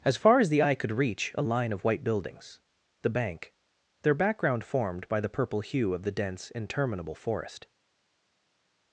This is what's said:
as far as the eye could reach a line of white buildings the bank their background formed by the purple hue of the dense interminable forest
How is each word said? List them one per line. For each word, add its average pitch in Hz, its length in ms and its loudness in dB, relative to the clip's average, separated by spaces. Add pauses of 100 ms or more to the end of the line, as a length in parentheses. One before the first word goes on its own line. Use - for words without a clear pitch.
as 143 140 2
far 233 220 8
as 202 100 4
the 151 140 4
eye 143 120 4
could 117 180 -4
reach 113 420 -2
a - 80 -2
line 117 280 0
of 98 120 -4
white 113 200 2
buildings 107 560 -4 (440)
the 120 60 2
bank 110 440 -6 (480)
their 147 140 4
background 160 480 0
formed 92 440 -2
by 107 140 0
the 104 80 -4
purple 110 300 -2
hue 104 340 0
of 87 80 -4
the 98 100 -2
dense 98 380 -4
interminable 104 640 -4
forest - 540 -6 (1300)